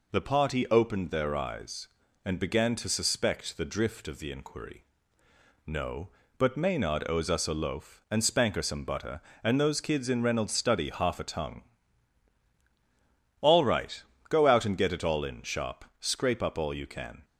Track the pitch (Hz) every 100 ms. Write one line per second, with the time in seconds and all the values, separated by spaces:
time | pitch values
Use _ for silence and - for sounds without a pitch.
0 | _ 98 - 139 139 127 120 113 113 101
1 | 85 80 76 73 64 57 55 - - _
2 | _ _ 98 90 95 110 117 117 - -
3 | 98 - 113 - - - 78 95 110 -
4 | - 69 73 67 - 60 55 - _ _
5 | _ _ _ _ _ _ - 78 65 62
6 | 92 _ _ _ 131 147 175 175 85 76
7 | - 82 80 82 - 78 76 69 - -
8 | _ 110 110 - 117 85 - 73 67 69
9 | 58 69 - - 110 135 151 147 - 151
10 | 123 123 120 117 104 - - 104 71 -
11 | 87 - - - 69 58 _ _ _ _
12 | _ _ _ _ _ _ _ _ _ _
13 | _ _ _ _ 147 175 123 76 - -
14 | - _ - 160 147 120 110 95 92 82
15 | 85 76 69 62 - - 65 69 - _
16 | - - 131 117 82 - 76 71 69 -
17 | 60 62 -